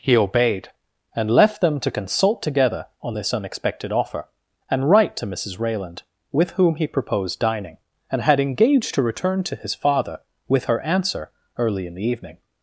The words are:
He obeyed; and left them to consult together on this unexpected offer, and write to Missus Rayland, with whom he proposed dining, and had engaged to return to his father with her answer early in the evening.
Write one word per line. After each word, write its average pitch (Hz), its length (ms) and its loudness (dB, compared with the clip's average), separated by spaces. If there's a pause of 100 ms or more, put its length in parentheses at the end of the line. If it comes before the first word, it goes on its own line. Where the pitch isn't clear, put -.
He 120 140 6
obeyed; 110 520 2 (460)
and 110 140 -2
left 175 320 4
them 151 200 0
to 123 100 -2
consult 190 500 -2
together 127 460 0 (160)
on 117 140 -6
this 107 180 -4
unexpected 101 580 -6
offer, 107 380 -4 (420)
and 135 180 0
write 202 280 4
to 117 100 -6
Missus 95 300 -8
Rayland, 101 460 -4 (280)
with 170 200 2
whom 170 260 2
he 156 100 -2
proposed 101 540 -2
dining, 107 380 -2 (300)
and 123 120 -2
had 135 180 4
engaged 214 560 2
to 135 80 2
return 185 400 0
to - 140 -6
his - 180 -8
father 135 460 0 (260)
with 131 180 2
her 113 180 0
answer 156 480 -2 (260)
early 104 280 0
in 87 100 -10
the 98 120 -2
evening. 117 300 -4 (260)